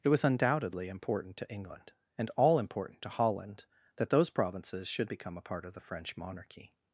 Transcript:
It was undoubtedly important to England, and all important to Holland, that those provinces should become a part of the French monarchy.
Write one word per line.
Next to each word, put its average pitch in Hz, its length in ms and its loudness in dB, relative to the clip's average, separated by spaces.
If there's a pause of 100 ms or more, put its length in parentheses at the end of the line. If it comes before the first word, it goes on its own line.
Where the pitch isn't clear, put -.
It 143 60 6
was 143 140 6
undoubtedly 123 640 2
important 98 480 -4
to - 140 -8
England, 95 420 -10 (240)
and 110 180 -2
all 151 220 6
important - 460 -4
to 104 60 -8
Holland, 104 560 -2 (320)
that 113 120 0
those 160 200 6
provinces 92 580 -2
should - 240 -2
become 92 280 -8
a 87 40 -10
part 87 240 -8
of 90 80 -12
the 90 80 -14
French 82 340 -10
monarchy. 90 600 -12 (180)